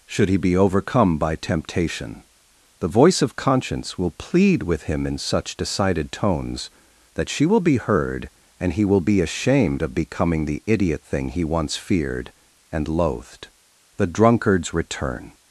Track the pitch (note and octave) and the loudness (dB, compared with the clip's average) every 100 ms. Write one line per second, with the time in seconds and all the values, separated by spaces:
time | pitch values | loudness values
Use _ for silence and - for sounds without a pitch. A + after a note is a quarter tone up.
0 | _ - F#2 F#2+ F#2 F2+ G2 F#2+ - B2+ | _ 0 2 2 2 4 4 2 0 2
1 | G2 D#2 D#2+ D#2 - E2+ - - E2 - | 4 2 -2 -2 -2 -4 -2 -2 -2 -4
2 | A#1 G#1+ - _ _ _ _ _ F2+ G#2 | -10 -12 -18 _ _ _ _ _ 0 6
3 | D#3+ F3 C3 - - C3 - - - - | 6 6 -2 -2 0 0 0 -8 -8 -4
4 | F2+ - - F3 G3+ E3+ E2+ D#2+ - D2 | -4 -4 -2 2 4 2 0 -2 -2 -2
5 | C#2 C#2 - F2 - - F2+ - G2 E2 | -2 -4 -2 -2 -2 -8 -6 0 0 0
6 | D2 - G#2+ D#2 B1 B1+ - _ _ _ | -4 -2 0 0 -4 -8 -10 _ _ _
7 | _ - D#2+ - D3+ A3+ E3+ B2 - G2 | _ -6 -6 0 2 4 4 0 0 -2
8 | C2 C2 B1+ _ _ _ F2+ D#2+ G2+ G2 | -2 -6 -10 _ _ _ -4 0 2 4
9 | E2+ G2 E2 - B2+ C#3 F2+ C#2 D2+ C#2+ | 4 2 0 -2 0 2 2 0 -2 -4
10 | D#2+ - F2 D#2+ D2+ D2 - A2 F#2 C#2+ | -6 -2 0 0 -2 -4 -2 0 0 -2
11 | - D2+ C2+ D2 D#2+ E2 D2+ - - F#2+ | -4 -4 -4 -4 -2 -2 -2 -6 -2 0
12 | C#2 B1+ A#1+ _ _ _ _ E2 D2+ D#2+ | 0 -6 -8 _ _ _ _ -6 -2 0
13 | E2 A#1+ - - - _ _ _ _ - | 0 -2 -10 -20 -20 _ _ _ _ -4
14 | F#2+ F2 A2+ A#2 A2 F#2+ D2+ E2+ D#2+ - | -2 4 4 6 4 2 0 -4 -4 -6
15 | C2+ A#1+ A1 - _ | -6 -6 -10 -20 _